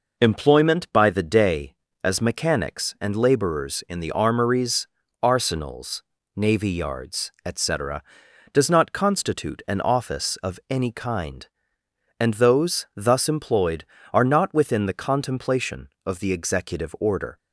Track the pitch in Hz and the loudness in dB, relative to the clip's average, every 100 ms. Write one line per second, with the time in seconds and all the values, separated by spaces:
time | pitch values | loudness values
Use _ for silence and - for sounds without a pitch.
0 | _ _ 117 104 147 147 160 165 - 110 | _ _ 2 4 6 6 6 2 2 4
1 | 107 92 78 110 101 78 71 _ _ _ | 4 2 2 2 4 0 -6 _ _ _
2 | 92 95 113 - 160 139 73 - - - | -2 0 -2 -2 -2 -2 -2 -6 -8 -6
3 | 101 104 123 131 95 76 69 - - 92 | -6 0 2 4 2 -2 -6 -10 -8 -8
4 | 82 87 110 117 120 127 120 - - _ | -6 0 0 2 0 0 0 -4 -6 _
5 | _ _ 120 127 - 82 71 64 67 - | _ _ 0 2 0 -6 -8 -12 -12 -12
6 | _ _ _ - 104 110 104 85 76 65 | _ _ _ -2 2 2 0 -2 -4 -6
7 | 65 - - _ 90 85 - 78 71 73 | -8 -10 -10 _ -10 -6 -4 -2 -4 -8
8 | _ - _ _ _ 139 139 170 - - | _ -20 _ _ _ 0 4 2 2 0
9 | 202 196 - 98 76 - - 98 - 123 | -2 0 -4 -4 -6 -8 -6 -4 0 0
10 | - 71 - - 92 87 _ 131 123 - | -2 -6 -6 -6 -8 -8 _ -4 -4 -6
11 | 123 110 78 64 - _ _ _ _ _ | -6 -6 -6 -12 -20 _ _ _ _ _
12 | _ _ 117 107 120 131 170 - - - | _ _ -2 4 4 6 2 -4 -8 -4
13 | 104 131 - 151 - 110 87 80 - - | 2 2 2 -4 0 0 2 -2 -10 -20
14 | - 107 127 151 190 156 147 113 101 92 | -2 2 4 2 2 0 2 0 0 -4
15 | - 139 135 131 - 131 - 65 69 _ | -2 -2 -2 -6 -2 -2 -2 -10 -14 _
16 | - 92 98 92 - 95 - 82 78 - | -8 -4 -2 -2 -2 -4 -4 -8 -8 -2
17 | 107 90 - - _ | -2 -2 -6 -12 _